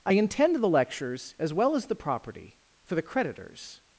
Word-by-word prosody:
I 195 - +4
intend 260 - +4
the 220 -8 +2
lectures 130 -4 0
as 160 -1 -2
well 245 - +3
as 255 - -2
the 220 - -3
property - - -7 0.2
for 180 - -5
the 165 - +1
creditors. 260 +7 -6
205 Hz, 180 wpm, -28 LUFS, 160-260 Hz, 0.2 s, I